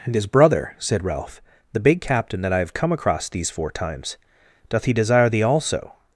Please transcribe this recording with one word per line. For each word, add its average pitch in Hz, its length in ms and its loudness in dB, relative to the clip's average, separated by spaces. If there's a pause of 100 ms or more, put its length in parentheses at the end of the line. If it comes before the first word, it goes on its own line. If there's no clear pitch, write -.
"And 117 100 -2
his 104 120 0
brother," 143 520 4
said 101 240 -2
Ralph, 78 380 -6 (320)
"the 113 60 -2
big 151 220 4
captain 113 400 -2
that 92 120 0
I 92 60 2
have 87 140 -4
come - 180 -2
across 101 380 -2
these 85 200 -6
four 78 220 -6
times, 78 460 -10 (520)
doth 113 160 -2
he 127 80 2
desire 117 360 4
thee 110 140 0
also?" - 520 -2 (200)